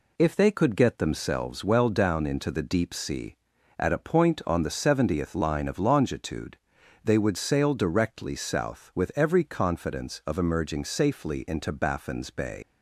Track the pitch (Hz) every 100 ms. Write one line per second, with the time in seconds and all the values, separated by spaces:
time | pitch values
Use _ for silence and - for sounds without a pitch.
0 | _ - 165 - 208 208 151 98 120 -
1 | 82 73 - 67 62 62 92 117 120 101
2 | 95 82 73 69 - 73 69 90 85 -
3 | - 67 53 - _ _ _ - 82 80
4 | - 160 170 160 - 85 76 - 151 139
5 | 110 76 67 92 80 76 69 67 104 143
6 | 120 76 - 58 57 - _ _ _ _
7 | - 107 104 90 - 143 147 135 92 92
8 | 110 - - 69 - 73 57 57 - -
9 | 90 - 151 180 160 - 92 85 78 65
10 | 65 - - 80 87 82 78 76 71 -
11 | 147 - 78 69 - 78 - 73 73 69
12 | - 62 64 - 64 50 - _